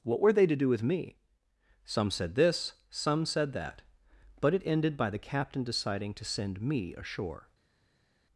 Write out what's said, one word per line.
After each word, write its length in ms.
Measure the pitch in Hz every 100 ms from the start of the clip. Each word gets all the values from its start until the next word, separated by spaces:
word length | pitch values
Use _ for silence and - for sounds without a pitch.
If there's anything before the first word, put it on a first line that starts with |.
What 160 | 113 120
were 140 | 208
they 140 | 208 185
to 80 |
do 120 | 143 135
with 160 | 117
me? 340 | 117 175 - - _ _ _ _ _ _
Some 260 | - - 104
said 240 | - 87
this, 380 | 104 170 165 - - _
some 360 | - 151 151 160
said 260 | 156 147
that; 300 | 113 76 - - _ _ - - -
but 160 | 139
it 80 | 185
ended 320 | 160 160 156 143
by 140 | 113
the 80 | 104
captain 440 | - 139 135 139
deciding 520 | 123 113 - 101 101
to 100 | -
send 340 | 107 - 101 95
me 360 | 120 143 87
ashore. 540 | - - - 92 76 - _ _ _ _ _ _ _ _